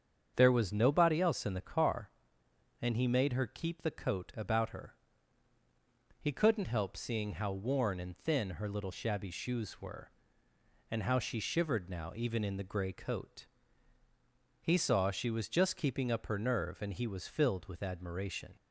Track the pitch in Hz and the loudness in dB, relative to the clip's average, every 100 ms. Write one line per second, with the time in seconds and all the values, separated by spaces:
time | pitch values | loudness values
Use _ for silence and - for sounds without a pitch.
0 | _ _ _ - 127 123 98 104 123 156 | _ _ _ 6 6 6 2 4 4 6
1 | 170 156 185 - 107 92 - - 147 - | 4 4 2 0 -2 -4 -2 2 2 2
2 | - _ _ _ _ _ _ _ 120 117 | -8 _ _ _ _ _ _ _ -2 2
3 | 127 123 139 123 123 - 165 - 156 - | 2 2 2 0 -2 -2 -6 -2 -6 -2
4 | - 95 - - 104 113 113 - - _ | -2 -2 -4 -8 0 0 0 -6 -12 _
5 | _ _ _ _ _ _ _ _ _ _ | _ _ _ _ _ _ _ _ _ _
6 | _ _ 147 - 214 220 160 113 98 - | _ _ -4 4 4 4 0 0 0 -4
7 | - 113 104 87 104 98 107 139 113 92 | -4 -2 -2 -2 -2 -2 0 2 2 0
8 | 90 90 - 147 98 85 104 101 98 - | -6 -6 -2 0 0 -4 -2 -2 -4 -4
9 | 117 104 95 - - 123 110 - 95 - | -2 -2 -4 -6 -4 -4 -4 -8 -10 -10
10 | - _ _ _ _ _ _ _ _ 113 | -14 _ _ _ _ _ _ _ _ -2
11 | 104 127 - 113 - 165 160 117 90 87 | 0 0 0 -4 -2 -2 0 -2 -2 -6
12 | 82 113 120 113 104 98 95 104 95 - | -6 -4 -2 0 0 -2 -2 -2 -2 -4
13 | - 117 - - - _ _ _ _ _ | -4 -4 -6 -16 -20 _ _ _ _ _
14 | _ _ _ _ _ _ - 175 - 107 | _ _ _ _ _ _ 0 2 4 4
15 | 95 - 120 113 107 165 185 - 143 131 | 4 0 -2 -2 0 2 2 2 -2 0
16 | 127 113 - 104 117 117 82 90 101 95 | 0 -2 -2 -2 0 0 -2 -4 -6 -2
17 | 120 95 - - 139 95 - 85 98 90 | -4 -4 -6 2 2 2 -6 -6 -4 -4
18 | 87 87 98 - 80 - _ | -6 -4 -4 -6 -10 -18 _